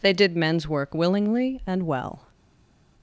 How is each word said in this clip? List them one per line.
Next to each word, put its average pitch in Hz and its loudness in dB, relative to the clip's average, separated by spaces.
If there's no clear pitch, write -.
They 196 4
did 185 2
men's 165 0
work 147 -4
willingly 208 0
and 190 -2
well. - -6